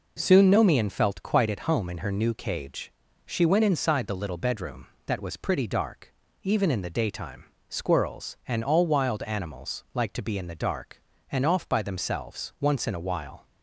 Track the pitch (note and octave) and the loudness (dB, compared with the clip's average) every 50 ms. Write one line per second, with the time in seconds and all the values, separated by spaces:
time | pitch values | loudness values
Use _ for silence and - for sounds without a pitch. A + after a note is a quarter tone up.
0 | _ _ _ - - - F#3+ F#3+ G3 F#3 F#3+ A3 A3+ F#3+ D#3 B2 G#2+ G2+ - - | _ _ _ -10 4 6 8 8 10 8 8 8 6 6 6 4 2 0 2 2
1 | A#2 G2+ G2 - - - - C#3 A#2 G#2+ G#2 - - - D#3+ A#2+ F#2 F2 F2 G2+ | 0 0 0 -4 -6 0 2 2 2 2 -2 -2 0 0 0 0 0 -2 -4 -4
2 | - G#2 G2 G2+ A2 A#2 A2 - - A2 F#2 D#2+ C#2 C2+ - - - - _ _ | -2 -2 0 0 0 0 -2 -2 -4 -4 -4 -4 -6 -8 -12 -12 -14 -14 _ _
3 | _ _ _ _ _ - - - F3 D#3+ F#3 G#3+ A3 G#3 F3+ - - - D3+ C3+ | _ _ _ _ _ -10 0 2 2 4 4 4 4 2 2 2 0 0 0 0
4 | A2+ - G2+ F#2 G2+ F#2 F2+ E2+ - B2 B2+ A2 F#2 D2 - C2+ C2 - _ _ | -2 -2 -4 -4 -2 -4 -4 -2 -2 -2 -2 -2 -6 -8 -8 -12 -16 -18 _ _
5 | _ - C3 - G#2 F2+ - - - - F#3 D3 B2 G2 - G2+ D#2+ B1 - _ | _ -4 -4 -4 -4 -8 -8 -6 -2 -2 0 0 0 -2 -2 -2 -2 -2 -8 _
6 | - _ _ _ _ _ _ _ _ F#3+ G#3+ G3+ G3 E3+ B2+ G#2 F2+ F2 D#2+ A#2 | -20 _ _ _ _ _ _ _ _ 0 0 2 2 2 0 0 -2 -2 -2 -2
7 | A2+ G#2+ - - F2+ C#2+ C2 - - _ _ _ _ _ - - - - E3+ C#3 | -2 -2 -2 -6 -10 -10 -10 -16 -20 _ _ _ _ _ -12 -6 0 2 4 4
8 | G2+ C#2+ - A2 - - - _ _ - B2 A2+ A2+ C3+ D#3 E3+ F3+ E3 D3+ C#3 | 2 0 -4 -10 -14 -14 -16 _ _ -4 -4 -2 0 2 2 2 4 2 2 2
9 | C3 C3 A2 G#2 - G#2+ A2 G#2 F#2 E2 - B2+ C3+ - - - _ _ _ B2 | 2 0 -2 -4 -4 -4 -4 -4 -4 -6 -8 -10 -10 -10 -10 -12 _ _ _ -4
10 | A#2 A2 _ - G2+ A2+ G#2 G2 F2+ F2 E2 D#2 A#2 G2 D#2 C2 A#1 _ - _ | -4 -2 _ -6 -4 -4 -4 -4 -4 -6 -6 -4 -2 -2 -2 -4 -8 _ -20 _
11 | _ _ _ _ _ _ - C3 B2+ D3+ F3+ F3+ - _ C3+ A2+ G2+ G2+ F#2+ F#2 | _ _ _ _ _ _ -2 0 2 2 0 0 0 _ -2 -2 0 -2 -4 -4
12 | - - G2 D#2 B1+ - - - - - _ _ C#3+ C#3+ D3 - - B2 G2 E2+ | -4 -4 -4 -4 -6 -10 -12 -14 -14 -14 _ _ 0 0 0 0 -2 -4 -4 -4
13 | E2+ F#2 F2+ E2 D2 C#2 - - _ _ _ _ | -4 -4 -4 -4 -6 -8 -14 -16 _ _ _ _